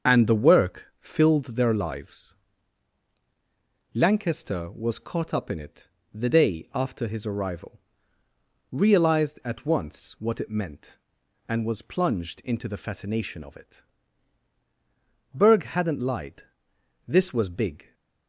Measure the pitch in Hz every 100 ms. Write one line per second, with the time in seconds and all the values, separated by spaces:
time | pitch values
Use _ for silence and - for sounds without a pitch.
0 | 127 123 113 110 135 170 92 - - _
1 | - - 156 156 120 113 120 110 85 71
2 | - - - _ _ _ _ _ _ _
3 | _ _ _ _ _ _ _ _ _ 117
4 | 170 208 185 151 - 92 87 87 113 -
5 | - - - 147 - 85 73 - _ _
6 | _ 110 123 156 131 82 - 123 131 -
7 | 110 107 107 101 95 87 - _ _ _
8 | _ _ _ _ _ _ _ 131 214 196
9 | 165 156 151 - 120 117 143 156 76 -
10 | - - 110 120 - 107 90 73 - _
11 | _ _ _ _ - 117 110 110 - -
12 | 175 95 82 - - 117 104 101 - 98
13 | 101 113 104 85 71 - - - _ _
14 | _ _ _ _ _ _ _ _ _ _
15 | _ _ _ 131 208 220 - - 165 135
16 | 123 113 71 - - _ _ _ _ _
17 | - 139 - 120 95 87 101 76 - _
18 | _ _